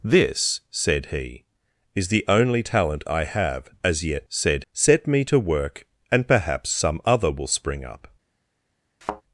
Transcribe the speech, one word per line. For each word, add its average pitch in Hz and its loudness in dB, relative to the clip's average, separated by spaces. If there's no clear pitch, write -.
"This," - 2
said 73 -2
he, 64 -10
"is 95 -2
the 107 0
only 120 2
talent 78 -2
I 78 -2
have 76 -4
as 82 0
yet 73 -4
said; - -2
set - 4
me 139 2
to 143 2
work, 76 -2
and 127 2
perhaps 82 0
some 78 -2
other 110 2
will 71 -6
spring 71 -6
up." - -16